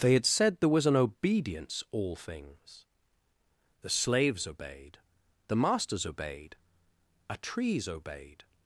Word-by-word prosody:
They 125 +1 +6
had 130 -3 +4
said 215 +1 +4
there 165 - +4
was 155 0 +4
an 145 - +6
obedience 125 - 0
all 95 -6 -4
things. 70 -5 -16 1.0
The - - -11
slaves 125 -6 +2
obeyed, 70 0 -15 0.5
the - - -2
masters - - 0
obeyed, 75 +2 -10 0.7
a 100 - -7
trees 240 -2 -3
obeyed. 75 -2 -12
110 Hz, 125 wpm, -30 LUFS, -, 1.0 s, They